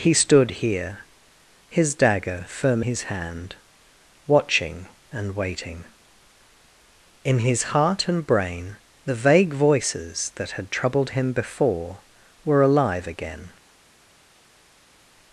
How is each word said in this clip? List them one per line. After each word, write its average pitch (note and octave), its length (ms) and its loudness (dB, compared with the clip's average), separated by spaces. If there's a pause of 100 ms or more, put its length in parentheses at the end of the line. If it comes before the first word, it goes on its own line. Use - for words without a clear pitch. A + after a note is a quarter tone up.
He E3 120 4
stood C3 520 4
here, F#2+ 400 -4 (640)
his D#3 240 0
dagger F#2 540 2
firm B2 340 0
his A#2 240 -4
hand, E2+ 500 -8 (720)
watching F2+ 640 0 (240)
and G2+ 240 -8
waiting. F2 480 -6 (1400)
In C3+ 140 2
his A#2+ 320 0
heart E3 380 0
and E3+ 180 -2
brain F#2 520 -2 (280)
the C#3 80 -2
vague D3 400 4
voices C3 840 0
that - 200 -6
had F#2+ 140 -10
troubled C3 400 -2
him C3 220 -2
before G2 680 -2 (420)
were C#3+ 200 4
alive C3 420 2
again. E2 460 -12 (1800)